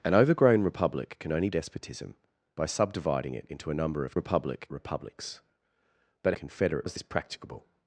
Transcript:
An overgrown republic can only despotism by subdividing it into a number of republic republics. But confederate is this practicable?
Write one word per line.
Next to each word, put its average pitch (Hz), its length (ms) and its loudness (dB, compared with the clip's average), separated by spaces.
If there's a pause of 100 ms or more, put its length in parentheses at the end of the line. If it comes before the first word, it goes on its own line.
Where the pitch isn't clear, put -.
An 87 120 4
overgrown 123 480 8
republic 78 560 -2
can 80 120 -6
only 85 180 0
despotism - 640 -8 (420)
by 78 100 -2
subdividing 76 680 -2
it 57 140 -10
into - 220 -8
a 76 40 -2
number 78 300 -2
of - 120 -6
republic 71 560 -2
republics. - 720 -10 (800)
But 92 140 2
confederate 78 540 -2
is - 120 -6
this - 100 -10
practicable? - 640 -8 (200)